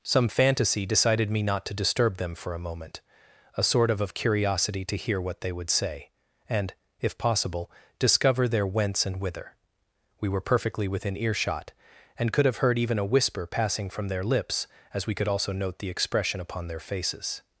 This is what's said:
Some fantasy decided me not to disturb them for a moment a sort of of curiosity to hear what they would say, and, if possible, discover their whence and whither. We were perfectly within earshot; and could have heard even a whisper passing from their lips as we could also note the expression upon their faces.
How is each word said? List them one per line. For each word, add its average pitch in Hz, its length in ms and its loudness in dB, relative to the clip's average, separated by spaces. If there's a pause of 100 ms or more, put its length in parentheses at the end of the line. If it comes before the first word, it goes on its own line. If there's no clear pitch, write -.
Some 123 260 4
fantasy 131 560 2
decided 110 440 2
me 107 140 0
not 101 240 0
to 107 80 -6
disturb 104 420 2
them 87 180 -4
for 87 180 -8
a 85 60 -6
moment 85 420 -8 (560)
a 92 60 2
sort 117 280 4
of 101 80 0
of 101 140 -2
curiosity 101 720 0
to 101 100 -4
hear 98 240 -2
what 90 220 -4
they 92 100 -2
would 87 180 -6
say, 78 400 -2 (380)
and, 101 260 -2 (280)
if - 160 -2
possible, 95 520 0 (300)
discover 127 480 4
their 113 180 2
whence 98 400 0
and 95 140 -4
whither. 92 360 -6 (680)
We 104 80 0
were 95 100 0
perfectly 110 480 0
within 95 300 -2
earshot; 101 560 -2 (440)
and 120 140 0
could 143 140 4
have - 180 2
heard 120 160 4
even 117 180 2
a 101 80 2
whisper 104 400 2
passing 104 440 -2
from 101 180 -6
their 95 160 -2
lips 113 440 0 (260)
as 101 120 -2
we 110 80 -2
could 101 140 0
also 101 240 0
note 95 280 -2
the 98 100 -4
expression 98 500 0
upon 87 280 -6
their 82 120 -6
faces. - 640 -4 (180)